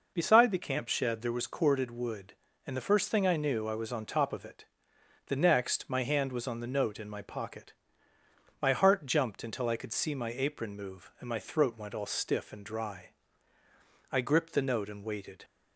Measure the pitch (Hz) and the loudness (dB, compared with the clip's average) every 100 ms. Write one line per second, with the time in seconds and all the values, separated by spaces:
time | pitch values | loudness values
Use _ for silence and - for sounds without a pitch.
0 | _ - - 220 240 185 - 131 117 - | _ -4 8 8 8 2 -2 -4 -2 -2
1 | 123 113 120 120 - - 156 135 123 120 | 0 0 -2 -2 -4 2 2 4 0 -2
2 | 120 107 95 - _ _ - 131 - 202 | -4 -4 -10 -20 _ _ -6 -6 2 2
3 | - 214 190 160 151 117 107 110 113 117 | 2 2 2 2 0 0 0 -2 -2 -4
4 | 107 - 143 101 - - - _ _ _ | -2 0 0 -2 -8 -16 -20 _ _ _
5 | _ _ - 131 175 135 - - - 131 | _ _ -4 2 4 4 2 -6 -2 -2
6 | 123 147 135 123 123 117 120 139 120 104 | 0 0 0 -2 -4 -6 -2 0 0 -2
7 | 104 104 101 135 117 107 - _ _ _ | -8 -8 -8 -8 -8 -10 -18 _ _ _
8 | _ _ _ _ _ _ 135 131 190 196 | _ _ _ _ _ _ 0 6 6 4
9 | 135 156 123 - 113 - 120 120 117 - | 2 2 2 -2 -10 -4 -2 -2 -4 -4
10 | 160 143 117 123 143 147 110 101 98 95 | -4 -4 -4 -2 -4 -2 -8 -6 -8 -10
11 | - _ 123 113 - - 135 113 104 113 | -18 _ -6 -6 -2 2 2 2 -8 -6
12 | 104 - - 123 - 107 98 110 110 95 | -4 -6 -2 -2 -2 -14 -8 -6 -6 -8
13 | - _ _ _ _ _ _ _ _ _ | -16 _ _ _ _ _ _ _ _ _
14 | _ 135 123 156 - 147 135 117 101 104 | _ -4 2 2 4 0 0 -2 -2 -6
15 | 104 107 98 92 - _ _ | -6 -6 -8 -16 -20 _ _